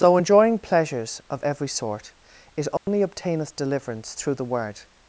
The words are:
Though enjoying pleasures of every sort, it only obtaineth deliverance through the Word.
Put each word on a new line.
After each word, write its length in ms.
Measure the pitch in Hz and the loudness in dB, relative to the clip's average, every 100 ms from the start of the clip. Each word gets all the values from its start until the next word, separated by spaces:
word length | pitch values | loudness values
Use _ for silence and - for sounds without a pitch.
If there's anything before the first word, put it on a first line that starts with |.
Though 160 | 180 | 6
enjoying 440 | 180 175 202 226 220 | 6 6 6 6 2
pleasures 640 | - 170 156 127 113 - _ | 0 0 0 -4 -8 -12 _
of 160 | 135 | -6
every 260 | 143 143 143 | -4 -4 -6
sort, 440 | - 113 104 - _ _ - - | -6 -6 -8 -12 _ _ -20 -12
it 120 | - 143 | -6 -4
only 300 | - - 208 | -4 -2 -2
obtaineth 560 | 190 - 185 165 151 - | -2 -4 -4 -4 -6 -6
deliverance 560 | 139 139 - 110 - | -4 -4 -4 -10 -10
through 240 | - - | -6 -4
the 160 | 135 123 | -4 -4
Word. 360 | 123 107 101 - _ | -4 -4 -10 -20 _